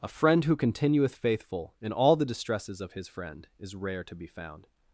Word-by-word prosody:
A - - -6
friend 160 +1 +4
who 160 0 +4
continueth 140 +1 +2
faithful 110 -4 -4
in 110 0 -6
all 135 +8 +6
the 150 - +1
distresses 110 -6 -6
of 95 -2 -10
his 95 -2 -10
friend 85 -4 -13
is 100 -1 -14
rare 95 -1 -6
to 85 - -16
be 85 0 -13
found. 80 -2 -15
110 Hz, 205 wpm, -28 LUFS, 95-140 Hz, -, all